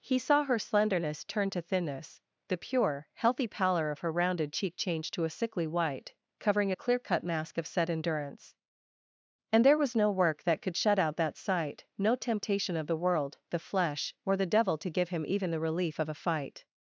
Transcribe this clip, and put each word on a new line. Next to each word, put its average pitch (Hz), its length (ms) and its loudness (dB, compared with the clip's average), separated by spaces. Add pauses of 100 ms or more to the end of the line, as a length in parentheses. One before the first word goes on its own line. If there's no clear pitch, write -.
He 254 140 0
saw 294 280 2
her 269 120 2
slenderness 202 640 0
turn 196 280 -2
to 180 100 -2
thinness, 160 600 -4 (260)
the 180 100 0
pure, 160 560 0
healthy 240 320 0
pallor 185 460 0
of 147 80 -6
her 170 120 -2
rounded 170 400 0
cheek - 240 -4
change 160 360 -4
to 165 140 0
a 160 40 -2
sickly 175 380 -4
white, 156 480 -4 (240)
covering 202 320 2
a 190 60 0
clear 247 260 0
cut - 240 -2
mask 165 320 -2
of 160 100 -2
set 170 240 -2
endurance. 156 640 -4 (960)
And 226 140 6
there 294 120 8
was 285 200 0
no 214 120 4
work 185 360 0
that 165 160 2
could - 160 -4
shut 208 240 2
out 156 160 0
that 160 200 0
sight 170 480 -4 (140)
no 208 160 2
temptation 202 600 -2
of 156 100 -2
the 160 100 0
world, 165 420 0 (120)
the 165 80 -2
flesh, 165 560 -2 (100)
or 196 120 2
the 190 100 0
devil 196 300 2
to 170 140 -4
give 180 180 0
him 165 180 -2
even 190 240 0
the 160 100 -2
relief 160 380 -2
of 156 100 -2
a 151 60 -6
fight. - 500 -4 (180)